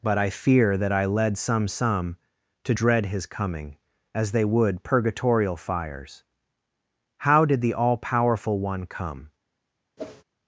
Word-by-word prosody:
But 105 -3 +1
I 100 -1 +1
fear 115 -1 +3
that 100 +1 -1
I 95 0 +1
led 105 +1 0
some 110 0 0
some 95 -5 -2 0.5
to - - 0
dread 115 -2 +2
His 95 -2 -5
coming, 80 -7 -7 0.4
as 110 -2 -2
they 110 -1 +1
would 105 -4 +1
purgatorial 115 - +1
fires. 75 -4 -8 1.0
How 150 +2 +6
did 140 -5 +2
the 120 -1 0
All 120 +1 +2
powerful 115 -4 0
One 95 -2 -5
come? 75 -6 -10
105 Hz, 135 wpm, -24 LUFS, 95-115 Hz, 1.0 s, How